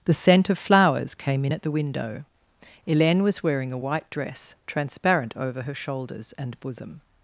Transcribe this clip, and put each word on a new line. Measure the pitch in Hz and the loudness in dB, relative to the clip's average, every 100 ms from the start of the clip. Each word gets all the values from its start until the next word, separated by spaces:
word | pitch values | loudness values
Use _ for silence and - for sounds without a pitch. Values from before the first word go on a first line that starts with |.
The | - | 2
scent | 160 - 185 185 | 4 6 6 4
of | 185 | -2
flowers | - 196 185 127 - | 4 6 6 4 -4
came | - - 135 | -6 -2 0
in | 139 | -2
at | 156 | -2
the | 156 | -4
window. | 151 147 135 113 107 151 _ _ _ - - - | -4 -4 -4 -6 -10 -14 _ _ _ -20 -14 0
Hélène | 151 160 180 | 4 4 4
was | 202 196 | 2 0
wearing | 165 139 131 | -2 -2 -4
a | 127 | -6
white | 135 156 _ | -4 -6 _
dress, | 147 131 127 - - - | -8 -8 -10 -16 -16 -6
transparent | 151 143 - 185 175 117 | -4 -4 0 2 2 0
over | - 131 127 | -6 -6 -6
her | 127 | -8
shoulders | 135 - 135 127 101 113 - | -8 -6 -8 -8 -12 -14 -10
and | 127 117 | -10 -8
bosom. | 135 123 - - _ _ | -10 -10 -14 -16 _ _